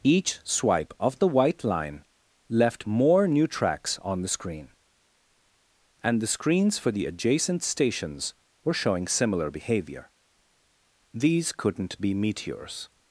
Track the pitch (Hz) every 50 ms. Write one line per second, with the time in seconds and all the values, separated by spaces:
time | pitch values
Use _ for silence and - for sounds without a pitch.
0 | - 135 160 190 180 - - - _ - - - - 107 92 82 78 - - _
1 | 98 131 131 - 196 185 143 127 131 151 - - - 113 92 82 76 73 73 71
2 | - _ _ _ _ _ _ _ _ _ 113 113 117 117 - - - 104 107 117
3 | 131 151 175 190 202 180 147 147 156 156 - - 120 90 76 - - - - -
4 | - 92 95 92 90 90 - - - 92 82 76 69 64 _ _ _ _ _ _
5 | _ _ _ _ _ _ _ _ _ _ _ _ _ _ _ _ _ _ _ _
6 | - 117 117 113 110 107 - - - 156 165 185 196 208 202 - - 127 104 101
7 | 82 65 87 85 - 117 135 165 - - 180 170 - - - - 143 120 - -
8 | - 78 71 69 - - - _ _ _ _ _ _ 156 170 - - 120 95 87
9 | 92 - - - 127 110 98 87 78 76 73 78 - - 113 104 82 73 67 64
10 | - _ _ _ _ _ _ _ _ _ _ _ _ _ _ _ _ _ _ _
11 | _ _ - 113 131 156 165 170 160 - - - - 107 92 - 95 87 - -
12 | 101 101 98 98 104 110 104 - - 80 64 - 64 - - - - - _ _
13 | _ _